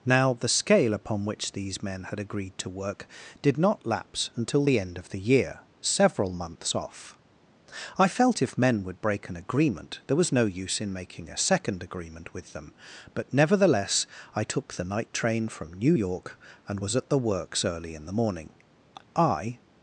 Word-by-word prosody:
Now, 130 +1 +5
the 120 0 -4
scale 195 - +5
upon 105 0 -4
which 105 -1 -3
these 95 +1 -7
men 95 -2 -7
had 105 - -8
agreed 100 -2 -8
to - - -5
work 95 +1 -7 0.4
did 140 -1 +3
not 195 +6 +2
lapse 110 -5 -2
until 140 +5 +1
the 140 -4 +4
end 90 -2 -8
of 90 - -14
the 100 - -8
year, 120 +3 +2
several 150 - +3
months 85 -2 -4
off. - - -8 0.8
I 190 - +8
felt 250 - +3
if 135 - -1
men 120 -4 +3
would 95 0 -11
break 105 -2 -2
an 90 - -9
agreement 140 - -1
there 135 - +2
was 180 -3 +3
no 120 -5 +4
use 95 -1 -3
in 105 -2 -4
making 90 -1 -11
a - - -14
second 90 -3 +2
agreement 85 -2 -12
with - - -13
them, - - -14 0.4
but - - -7
nevertheless 155 - +5 0.3
I - - 0
took - - -5
the 90 - -5
night 100 +5 -5
train 115 -1 0
from 80 - -12
New 120 - +3
York 90 - -1 0.3
and 100 -1 -4
was 100 +2 -2
at 130 - -1
the 145 - +3
works 110 -8 -1
early 85 -1 -4
in 75 -1 -14
the 90 - -12
morning. 105 -8 -2 0.6
I 120 +2 +1
105 Hz, 190 wpm, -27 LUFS, 95-130 Hz, 0.8 s, I